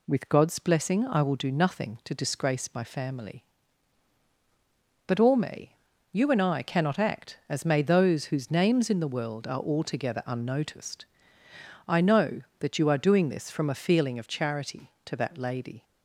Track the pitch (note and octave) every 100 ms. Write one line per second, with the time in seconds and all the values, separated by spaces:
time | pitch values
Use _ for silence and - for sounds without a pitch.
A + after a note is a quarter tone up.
0 | - C#3+ - D3 D#3+ - - E3 - F#3+
1 | C4 E3+ C#3 C#3 C3+ C#3 F#3 - - A2
2 | - - B2+ - C#3 C3 - B2 A2+ D3
3 | C3 C3 G#2 A#2 _ _ _ _ _ _
4 | _ _ _ _ _ _ _ _ _ _
5 | - F#3 A#3 C4 F3 - - _ _ _
6 | _ F#3 C#4+ A#3 F#3 D3 - F#3 D3+ C#3
7 | A2+ - - - - C#3+ E3 D3+ D3 F3+
8 | F#3+ D#3 - D3 B2 E3 G3 B3+ A3+ F#3+
9 | D3+ B2 A#2 A2 A#2+ C3 - D3+ D#3+ C#3
10 | B2+ A2+ - A#2+ A#2+ C3+ D3+ - - -
11 | - _ _ _ - - - - - E3+
12 | F3+ A3 D3+ - - _ D3 - D3+ C#3+
13 | F#3 G3+ D#3 - - - D3+ C3 - E3
14 | C#3 A#2+ A2+ - D3+ D3 C#3 - C#3 _
15 | - B2 A#2+ - B2 B2+ A#2+ A2 _ _